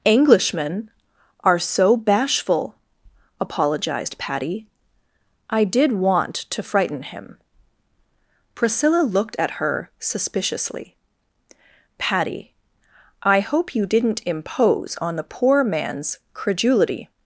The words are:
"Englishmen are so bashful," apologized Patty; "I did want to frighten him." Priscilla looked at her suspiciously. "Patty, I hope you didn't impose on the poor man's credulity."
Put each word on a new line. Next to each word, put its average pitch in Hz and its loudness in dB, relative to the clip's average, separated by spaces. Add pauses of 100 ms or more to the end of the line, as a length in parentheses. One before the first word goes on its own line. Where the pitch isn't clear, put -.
"Englishmen 214 4 (540)
are 180 4
so 190 2
bashful," 220 0 (640)
apologized 147 -4
Patty; 156 -6 (840)
"I 220 2
did 247 2
want 185 0 (140)
to - -6
frighten 165 -2
him." - -16 (1200)
Priscilla 302 2
looked 214 0
at 165 0
her 139 -4
suspiciously. - -6 (1040)
"Patty, - -4 (720)
I 196 4
hope 311 -2
you 214 0
didn't 220 0
impose 170 0
on 170 -4
the 156 -6
poor 269 2
man's 151 -4 (160)
credulity." 196 0 (140)